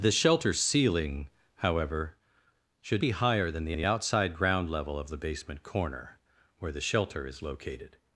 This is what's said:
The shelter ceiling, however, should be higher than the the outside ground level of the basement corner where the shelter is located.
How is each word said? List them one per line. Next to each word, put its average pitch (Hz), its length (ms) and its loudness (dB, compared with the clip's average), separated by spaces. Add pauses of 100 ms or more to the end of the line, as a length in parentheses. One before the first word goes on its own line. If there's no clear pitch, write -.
The 107 100 6
shelter 160 400 4
ceiling, 80 760 2 (280)
however, 80 600 0 (640)
should 107 220 0
be 147 100 2
higher 107 400 2
than 80 160 -4
the 80 100 -2
the 78 100 0
outside 101 520 2
ground 92 340 2
level 73 260 -4
of 71 120 -6
the 76 100 -8
basement 76 460 -8
corner 67 560 -4 (400)
where 82 100 -6
the 71 100 -8
shelter 92 460 -2
is 65 160 -12
located. 71 540 -10 (200)